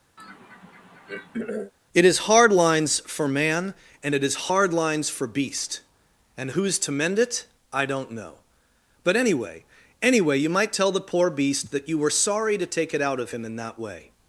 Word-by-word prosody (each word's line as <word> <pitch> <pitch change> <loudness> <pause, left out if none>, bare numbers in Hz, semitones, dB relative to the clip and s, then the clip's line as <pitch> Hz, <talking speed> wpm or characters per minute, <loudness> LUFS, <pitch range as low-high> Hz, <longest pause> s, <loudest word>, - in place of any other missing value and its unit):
It 175 - +6
is 180 -3 +7
hard 225 +1 +7
lines 160 -5 +3
for 155 - -5
man 155 +7 0 0.3
and 145 0 -2
it 140 - -1
is 140 - -1
hard 190 -1 +2
lines 155 -2 0
for 145 -3 -5
beast, 135 +2 -4 0.6
and 130 +1 -8
who's 185 +4 0
to 155 - -2
mend 165 +9 -1
it 245 +1 0 0.3
I 135 +1 0
don't 135 -3 -6
know: 110 -2 -14 0.7
but 180 - +3
anyway 240 -1 -1 0.4
anyway 195 - +4
you 155 +3 0
might 200 +5 +1
tell 195 -1 +2
the 195 0 -2
poor 175 0 0
beast 140 -1 -2
that 140 0 -5
you 160 0 -2
were 150 0 0
sorry 205 +7 +2
to 175 -3 -4
take 160 -1 -3
it - - -1
out 135 -3 -1
of 120 - -8
him 120 -1 -9
in 110 0 -11
that 115 -1 -11
way. 110 -3 -13
155 Hz, 180 wpm, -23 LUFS, 140-190 Hz, 0.7 s, is